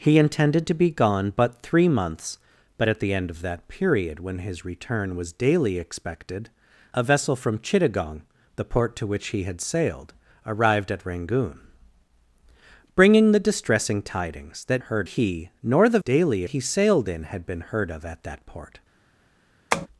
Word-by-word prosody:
He 150 Hz, +1 st, +6 dB
intended 150 Hz, +1 st, +4 dB
to 180 Hz, -, 0 dB
be 175 Hz, +1 st, +3 dB
gone 100 Hz, -9 st, +1 dB
but 120 Hz, +1 st, +1 dB
three 170 Hz, +1 st, +4 dB
months, 90 Hz, -, -2 dB, 0.4 s
but 115 Hz, -, +1 dB
at 110 Hz, -, -1 dB
the 100 Hz, -1 st, -1 dB
end 90 Hz, -2 st, -3 dB
of 85 Hz, 0 st, -13 dB
that 85 Hz, -3 st, -7 dB
period, 95 Hz, -, -1 dB
when 95 Hz, +1 st, -8 dB
his 90 Hz, -1 st, -10 dB
return 95 Hz, +1 st, -6 dB
was 90 Hz, -1 st, -7 dB
daily 125 Hz, -, +1 dB
expected, 85 Hz, +4 st, -10 dB, 0.5 s
a 125 Hz, -, +1 dB
vessel 145 Hz, +2 st, +3 dB
from 120 Hz, -4 st, -3 dB
Chittagong, 100 Hz, -, 0 dB, 0.3 s
the -, -, -5 dB
port 120 Hz, -1 st, -1 dB
to -, -, -6 dB
which 100 Hz, -1 st, -4 dB
he 105 Hz, -4 st, -4 dB
had 90 Hz, -2 st, -8 dB
sailed, 125 Hz, -, -3 dB, 0.3 s
arrived 110 Hz, -1 st, +1 dB
at 95 Hz, -2 st, -7 dB
Rangoon, 90 Hz, -, -3 dB, 1.4 s
bringing 215 Hz, +3 st, +9 dB
the 210 Hz, -, +6 dB
distressing 125 Hz, -, 0 dB
tidings, 80 Hz, -6 st, -8 dB
that 130 Hz, 0 st, -1 dB
heard 110 Hz, -8 st, -4 dB
he, 90 Hz, -3 st, -3 dB
nor 180 Hz, -, +5 dB
the 230 Hz, -2 st, +4 dB
daily 140 Hz, -, +1 dB
he 130 Hz, +10 st, -4 dB
sailed 195 Hz, -, +3 dB
in 80 Hz, -3 st, -7 dB
had 95 Hz, -1 st, -10 dB
been 90 Hz, -2 st, -8 dB
heard 95 Hz, +2 st, -4 dB
of 80 Hz, 0 st, -12 dB
at 85 Hz, 0 st, -13 dB
that -, -, -13 dB
port. -, -, -18 dB
105 Hz, 165 wpm, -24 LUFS, 90-145 Hz, 1.4 s, bringing